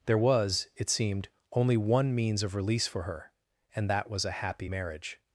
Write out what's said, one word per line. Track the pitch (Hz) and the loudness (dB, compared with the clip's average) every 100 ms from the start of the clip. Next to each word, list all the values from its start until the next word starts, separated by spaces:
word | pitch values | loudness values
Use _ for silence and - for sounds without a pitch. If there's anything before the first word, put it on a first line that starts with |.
| - | 2
There | 110 | 4
was, | 120 127 101 92 - | 6 4 2 -2 -4
it | - 107 | -8 -4
seemed, | - 107 98 95 _ _ | 0 0 -2 -8 _ _
only | 123 123 117 | 2 4 4
one | 107 123 135 | 4 2 2
means | 120 113 104 | 0 0 0
of | 104 | -2
release | 98 98 117 - | -2 0 0 0
for | - | -4
her, | 87 78 - _ _ _ _ | -6 -8 -12 _ _ _ _
and | - 104 | -4 0
that | 101 107 | 0 -2
was | 101 | -4
a | 95 - | -4 -4
happy | 95 - 92 | -6 -6 -6
marriage. | 95 90 78 - - _ | -4 -6 -8 -12 -14 _